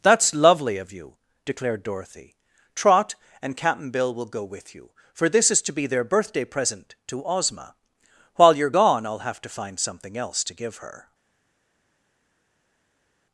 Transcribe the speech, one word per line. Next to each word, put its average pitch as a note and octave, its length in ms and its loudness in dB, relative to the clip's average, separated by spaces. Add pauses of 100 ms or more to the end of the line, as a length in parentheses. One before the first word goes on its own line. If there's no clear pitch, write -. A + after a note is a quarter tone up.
"That's A3 300 4
lovely D3+ 440 4
of F#2+ 140 -12
you!" D#2+ 260 -18 (280)
declared A#2+ 380 -6
Dorothy. F#2+ 520 -12 (380)
"Trot G#3 400 4 (260)
and C#3 160 -8
Cap'n D3+ 360 -4
Bill B2+ 240 -2
will A#2 100 -8
go A2 180 -10
with G2 300 -16
you, B1 160 -20 (240)
for E3 160 0
this G#3+ 220 4
is - 120 0
to - 100 -6
be C#3+ 120 -4
their B2 180 -2
birthday D#3+ 400 -2
present A#2 520 -8 (100)
to C3 180 -10
Ozma. E3 520 -6 (580)
While E3 220 8
you're C#3+ 160 -2
gone D3 360 2
I'll G#2+ 220 -8
have A2+ 140 -8
to A2 80 -14
find G2 280 -10
something G2 400 -10
else A#2+ 280 -6
to F2 100 -10
give A#2 220 -10
her." - 320 -18 (2250)